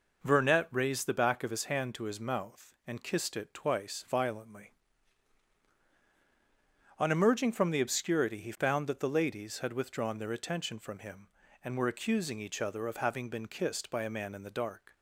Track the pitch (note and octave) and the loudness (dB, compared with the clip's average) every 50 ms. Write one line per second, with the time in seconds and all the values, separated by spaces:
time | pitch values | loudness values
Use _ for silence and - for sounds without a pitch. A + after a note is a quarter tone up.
0 | _ _ _ _ - C3+ C#3+ C#3 C3 C3+ D3+ E3 E3 - B2 B2+ B2+ C3+ C3+ B2 | _ _ _ _ 2 4 6 6 8 6 6 6 4 0 0 0 0 0 0 -2
1 | - - B2+ - B2 A#2+ B2 - - A2+ A2+ G#2+ - - C#3+ C#3 C3 B2 A2+ - | -2 0 2 4 4 4 4 2 -2 -4 -4 -4 -4 -2 -2 -2 -2 -4 -6 -6
2 | A2+ G#2+ G2+ G#2 A2+ B2 C3 G#2+ F#2+ G#2 - - - - _ _ _ - A#2+ A#2+ | -6 -6 -6 -6 -4 -2 -2 -2 -4 -6 -12 -20 -20 -20 _ _ _ -10 -10 -8
3 | - - - E3+ - - - A2 G2 - _ - - D3 C3 G2+ G2+ G2+ - - | -6 -2 -2 -2 -2 -2 -6 -6 -8 -8 _ -4 0 0 0 0 0 -6 -10 -12
4 | - - - B2+ B2+ B2 A2 G#2+ A2 A2 G#2 G2+ G#2 - _ _ _ _ _ _ | -4 0 0 2 2 0 -2 -6 -12 -16 -18 -18 -20 -20 _ _ _ _ _ _
5 | _ _ _ _ _ _ _ _ _ _ _ _ _ _ _ _ _ _ _ _ | _ _ _ _ _ _ _ _ _ _ _ _ _ _ _ _ _ _ _ _
6 | _ _ _ _ _ _ _ _ _ _ _ _ _ _ _ _ _ - - - | _ _ _ _ _ _ _ _ _ _ _ _ _ _ _ _ _ -20 -2 0
7 | D3+ D#3 D#3+ E3 F#3+ A3 B3+ A3+ C4+ A#3 A3 - F#3+ E3+ D#3+ C#3+ B2+ B2 - - | 2 4 6 6 8 6 6 6 2 0 4 4 2 4 4 2 2 2 2 -2
8 | - - E3+ D#3+ C3 A2 A2 G#2 G2 A#2 A2 - D3 C3+ C#3 D3 D3 C#3 C3+ - | 2 2 4 4 4 2 0 -4 -8 -10 -2 0 2 2 2 2 0 -2 -2 0
9 | - C3+ C#3 D#3+ E3 C#3+ G#2 G#2 G#2 G#2+ - - - B2 A#2 B2+ B2+ - - - | -2 2 2 2 2 2 -2 -6 -10 -10 -8 -4 -4 -4 -2 -2 -4 -4 -2 -2
10 | A#2 A2 A2 G#2+ G#2+ G#2+ A#2 A#2+ - - E3+ E3+ - - A#2 G#2+ - - G#2 F#2+ | -2 -2 -2 -4 -4 -4 -4 -4 -4 -4 -4 -4 -4 -6 -8 -8 -10 -10 -10 -10
11 | - G#2 F#2+ G2 G2+ _ _ _ _ _ - _ - B2 B2+ B2+ B2 B2 A#2+ - | -10 -12 -12 -14 -18 _ _ _ _ _ -20 _ -8 -4 0 2 2 2 2 0
12 | - A3 A3+ G#3+ F3+ D3+ A#2 G#2+ G#2 G#2 - - A2+ G2+ G2 G#2+ A2 A#2 A2+ - | 0 0 0 0 0 -2 -6 -6 -6 -8 -4 -2 -2 -2 -2 -4 -4 -4 -4 0
13 | C3+ A#2+ A2+ B2+ B2 A#2 B2 A2+ A2+ - - - F3+ C3+ A2+ - - - - A#2 | 0 0 0 -2 -6 -6 -6 -6 -8 -8 -6 -4 -2 -2 -2 -4 -8 -4 -4 -2
14 | A2 A2 A2 A2 G#2 G2+ G2+ G2 G2 G2+ G2+ B2 A#2+ A2 G2 - _ - _ _ | -2 -2 -4 -4 -6 -6 -8 -10 -12 -8 -4 -4 -4 -4 -6 -10 _ -20 _ _